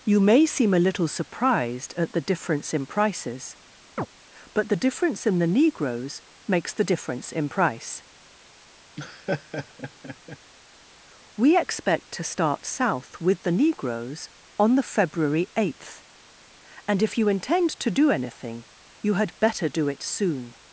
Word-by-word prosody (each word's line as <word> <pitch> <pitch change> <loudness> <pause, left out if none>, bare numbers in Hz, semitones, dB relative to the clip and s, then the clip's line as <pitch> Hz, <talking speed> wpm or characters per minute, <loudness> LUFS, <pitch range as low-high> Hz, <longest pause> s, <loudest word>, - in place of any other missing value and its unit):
You 205 -1 +4
may 225 +11 +7
seem 235 -9 +2
a 180 - +5
little 180 -1 +2
surprised 155 - -1
at 170 -1 -2
the 170 - 0
difference 165 -6 -2
in 140 -4 -2
prices, 180 - -2 1.0
but 215 0 0
the 210 - +2
difference 265 - -1
in 195 -5 +3
the 170 -1 +2
negroes 150 - 0 0.2
makes 180 -4 0
the 210 - +1
difference 165 -10 -3
in 155 -3 -2
price. 160 - -1 3.3
We 295 - +6
expect - - -1
to - - -6
start - - -1
south 225 - -2
with 185 +4 +1
the 175 - 0
negroes 145 - -1 0.3
on 225 +5 +5
the 275 - +1
February 165 -2 0
eighth, 195 -11 -3 0.8
and 205 0 +1
if 220 - 0
you 215 -2 +3
intend 325 - +2
to 235 - 0
do 290 +8 +4
anything, 120 - -5 0.4
you 210 0 +2
had 205 -2 -1
better 220 -7 +1
do 150 -3 -1
it 140 - -6
soon. 135 - -3
185 Hz, 135 wpm, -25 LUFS, 150-220 Hz, 3.3 s, may